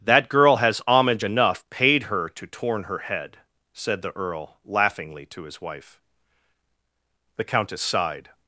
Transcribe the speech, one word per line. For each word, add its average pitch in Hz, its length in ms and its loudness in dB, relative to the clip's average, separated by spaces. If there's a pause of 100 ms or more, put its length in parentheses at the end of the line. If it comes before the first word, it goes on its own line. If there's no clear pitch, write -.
"That 120 260 4
girl 143 260 6
has 113 320 0
homage 123 360 4
enough 107 480 0
paid 135 340 2
her 95 260 -4
to - 180 -16
torn 110 360 -4
her 87 160 -8
head," 78 400 -10 (340)
said 101 280 -6
the 95 140 -8
earl, 87 480 -8
laughingly, 82 640 -2
to - 180 -14
his 76 160 -14
wife. 78 400 -12 (1400)
The 113 80 -6
countess 107 380 -2
sighed. 80 480 -2 (180)